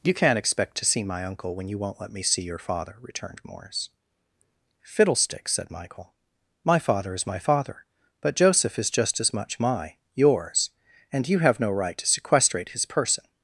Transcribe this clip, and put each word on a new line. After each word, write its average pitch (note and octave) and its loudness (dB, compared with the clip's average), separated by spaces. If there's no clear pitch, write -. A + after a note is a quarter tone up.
'You F3+ 2
can't C3 4
expect - -2
to - -6
see - 0
my F#2 -4
uncle F#2 -6
when F#2+ -6
you G2+ -4
won't G2+ -6
let - -10
me G2 -10
see - 0
your F2 -8
father,' F2 -6
returned - -12
Morris. - -12
'Fiddlestick,' - 0
said - -4
Michael. F2 -14
'My E3 4
father G2 0
is F#2+ -4
my G2 -4
father; - 0
but D3 -2
Joseph F#3 4
is A2 -2
just - 0
as - 0
much - -6
my A2+ -2
yours; B2 4
and C3+ 0
you F#3 2
have D3 4
no A2 0
right G2 -2
to - -10
sequestrate - 2
his - -6
person. - -2